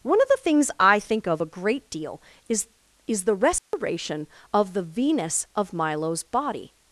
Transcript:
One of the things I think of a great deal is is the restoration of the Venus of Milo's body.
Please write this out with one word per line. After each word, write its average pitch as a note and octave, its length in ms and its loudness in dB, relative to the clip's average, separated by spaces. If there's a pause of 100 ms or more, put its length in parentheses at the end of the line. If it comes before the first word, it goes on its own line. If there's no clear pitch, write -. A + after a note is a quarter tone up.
One F#4 180 4
of C5+ 80 4
the C5+ 100 6
things D4 400 2
I G3+ 200 6
think G#3+ 280 -2
of E3 160 0
a E3 40 0
great G3 440 -4
deal D3+ 320 -10 (260)
is A3 200 -2 (400)
is G#3 160 -2
the G#3+ 100 2
restoration F#3+ 920 -2 (240)
of G3+ 220 2
the G3+ 80 -2
Venus F3+ 640 -2 (100)
of G3+ 160 -2
Milo's D#3+ 500 -2
body. A#3+ 520 -6 (180)